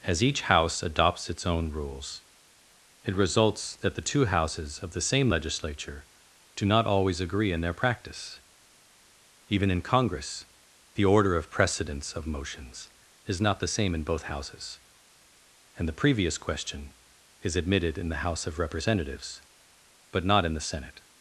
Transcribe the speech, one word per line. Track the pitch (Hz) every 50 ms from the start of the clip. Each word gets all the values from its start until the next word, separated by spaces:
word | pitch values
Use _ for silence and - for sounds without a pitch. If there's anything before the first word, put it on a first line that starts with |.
| -
As | - 90 80 113
each | 139 143 -
house | - - 95 85 80 78 - -
adopts | - 85 78 - 82 87 87 - - -
its | 85 - -
own | 92 85 85 82 80
rules, | 73 78 73 69 67 67 69 - - - _ - _ _ _ _ _ _ _ _ _ _ _ _ _ _ -
it | 113 95
results | 95 101 90 - 113 110 107 98 - - - - -
that | - 95 -
the | - 85
two | - - 147 131
houses | 101 92 85 80 78 - - 80 73 76 -
of | - 87
the | - 90
same | - - 135 135 139
legislature | 117 85 80 76 78 - - - 78 76 - - - 76 71 - - - - - _ _ _ - _ -
do | - 107
not | 98 107 113 110
always | 104 101 98 95 95 90 90
agree | 92 85 95 101 110 98
in | 87 82
their | 82 87 87
practice; | - - 123 117 - - 85 - - - - - - - - - _ - _ _ _ _ _ _ _ _ - _ _ _ _ _ _ - -
even | 104 95 101 98
in | 92 90
Congress | - - - 127 131 104 80 71 - - - - - _ _ _ _ _ _ _ _ _ _
the | - 101
order | 95 101 107 101 98 87
of | 82 73 -
precedence | - - 98 90 - - 80 73 73 71 71 - -
of | 85 76
motions | 80 78 69 69 - - - - 60 - - - - - - - _ - - -
is | - 98 87
not | 107 104 98 -
the | - - -
same | - 107 92 85
in | 80 76
both | 85 85 76 - -
houses, | 78 71 71 - - - - - - - - - - - _ - - - - - _ - - _ _ _ _ _ _ -
and | 95 80
the | 76 -
Previous | - 147 135 104 92 80 -
Question | - - - 80 76 - - - 71 71 71 - - - _ _ _ _ _ _ _
is | - 98 82
admitted | 92 78 90 98 95 85 82 76
in | - 85 82
the | 80 73
House | 78 87 82 - -
of | 87 78 80
Representatives, | 85 78 - 82 - 113 113 95 76 69 65 - - - - - - - - - - _ - _ _ _ _ _ _ _
but | - 98 82
not | 95 104 101 87
in | 82 80
the | 76 -
Senate. | - - 76 71 - - - - _ _ _